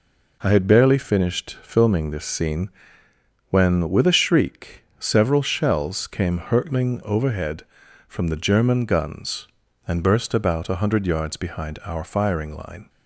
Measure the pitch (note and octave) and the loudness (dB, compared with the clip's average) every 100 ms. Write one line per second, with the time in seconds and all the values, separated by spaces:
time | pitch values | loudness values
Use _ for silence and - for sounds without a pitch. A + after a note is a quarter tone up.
0 | _ _ _ _ G2 G2+ F#2+ A2 C3+ C3+ | _ _ _ _ 2 4 6 6 6 2
1 | - G2+ F2+ - - - - A#2 A#2 F2+ | 2 0 2 -2 -10 -20 -2 2 4 2
2 | D#2 D2+ - - D#2+ D#2 F#2+ _ - _ | -2 -6 -8 -4 -2 -2 -6 _ -20 _
3 | _ _ _ _ _ G2 F#2 F2+ E2 F#2+ | _ _ _ _ _ 2 4 2 2 2
4 | E3 F3 - E3 G2 _ - - _ _ | 2 2 2 2 2 _ -20 -20 _ _
5 | - A2 A2+ C#3+ C#3 - D#3 D#2+ D2+ F#2+ | 0 2 2 0 0 -2 0 0 -2 -8
6 | - - F#2 F2 - A#2+ C3+ C3 B2+ B2 | -10 -2 -2 -2 0 0 0 -2 -2 -4
7 | G#2 G#2 C3 G2+ D#2 D#2+ - _ - - | -2 -2 0 -2 -4 -6 -14 _ -20 -20
8 | _ - E2+ D#2+ F#2+ G#2 B2 B2 A#2 E2+ | _ -4 -4 -2 0 2 2 0 0 -2
9 | D2+ - - - - _ _ _ - E2+ | -2 -10 -12 -12 -16 _ _ _ -4 -2
10 | F2+ A2+ - A#2 G2 E2 E2 F2+ G#2 G#2+ | 2 0 0 -2 0 -2 -4 -2 0 0
11 | F#2+ D#2+ D#2+ - F2 - D#2 - - E2 | 0 -2 -4 -6 -8 -6 -8 -10 -8 -8
12 | D#2 G2+ G#2 E2+ D#2 D#2 - E2+ G2+ _ | -4 -2 0 -2 -6 -12 -14 -16 -20 _